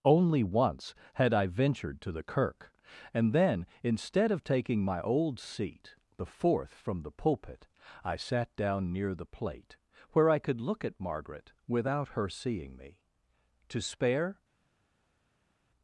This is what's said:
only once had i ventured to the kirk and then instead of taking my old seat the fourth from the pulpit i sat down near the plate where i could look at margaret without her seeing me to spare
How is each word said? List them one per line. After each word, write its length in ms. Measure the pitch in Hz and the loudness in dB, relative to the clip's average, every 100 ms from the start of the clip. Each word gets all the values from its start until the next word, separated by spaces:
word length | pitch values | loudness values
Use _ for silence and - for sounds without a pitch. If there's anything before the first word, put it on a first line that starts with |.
only 400 | 139 160 175 151 | 6 6 6 4
once 520 | 101 104 127 65 - - - | 2 4 2 0 -12 -18 -12
had 180 | - 127 | 0 4
i 120 | 107 | 4
ventured 560 | 95 92 139 139 78 71 | 2 2 2 2 -6 -6
to 100 | - | -6
the 120 | 80 | -8
kirk 500 | - - 113 - - _ - - - | -4 -2 -2 -4 -20 _ -20 -20 -6
and 200 | 117 113 | 2 4
then 340 | 143 185 98 87 - | 4 4 2 -4 -6
instead 480 | 117 110 - 185 220 | -2 -2 0 0 2
of 120 | 190 | 0
taking 400 | - 131 127 110 | 0 0 2 0
my 160 | 95 87 | 0 -2
old 380 | 101 135 165 117 | 0 0 0 -4
seat 560 | - - 98 - - - _ | -10 -6 -6 -6 -20 -20 _
the 100 | - | -12
fourth 460 | 92 - 175 117 67 | -12 0 2 2 -2
from 300 | - - 92 | -10 -6 -6
the 100 | 76 | -8
pulpit 560 | - 160 139 - 65 - _ - - | -2 0 0 -6 -18 -20 _ -20 -10
i 120 | 92 | -6
sat 400 | 85 - 123 117 | -6 -2 -2 -2
down 380 | - 101 98 90 | -4 -2 0 -2
near 200 | 92 101 | -2 -2
the 120 | 90 | -4
plate 520 | 85 - 104 64 _ - _ - - | -10 -8 -8 -8 _ -20 _ -20 -2
where 180 | 160 160 | 2 4
i 100 | 151 | 2
could 220 | - 120 | 0 -4
look 240 | 127 220 | -4 -4
at 140 | 117 - | -6 -6
margaret 520 | 90 78 76 73 - _ - | -6 -6 -8 -16 -16 _ -4
without 420 | 120 117 143 139 | -2 0 -4 -4
her 200 | - 98 | -4 -4
seeing 480 | - 127 104 69 65 | -4 -6 -6 -8 -16
me 240 | 69 _ _ _ _ _ _ _ _ | -20 _ _ _ _ _ _ _ _
to 120 | 120 | -8
spare 580 | - - 123 131 175 196 _ _ _ _ _ _ _ _ _ _ _ _ _ _ | -8 -2 0 0 -4 -8 _ _ _ _ _ _ _ _ _ _ _ _ _ _